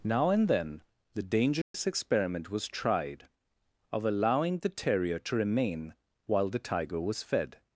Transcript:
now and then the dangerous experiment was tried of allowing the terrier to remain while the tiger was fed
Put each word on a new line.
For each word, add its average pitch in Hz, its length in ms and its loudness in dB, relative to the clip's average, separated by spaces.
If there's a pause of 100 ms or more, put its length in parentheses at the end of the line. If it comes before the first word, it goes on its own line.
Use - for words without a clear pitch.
now 123 280 2
and 214 160 4
then 80 340 0 (320)
the 107 80 -4
dangerous 117 640 0
experiment 90 640 -2
was 104 180 -4
tried 78 580 -2 (680)
of 110 120 -2
allowing 117 540 2
the 185 120 -2
terrier 90 500 0
to - 160 -4
remain 104 580 0 (320)
while 101 240 2
the 117 100 -4
tiger 85 400 -2
was 95 220 -4
fed 80 400 -4 (140)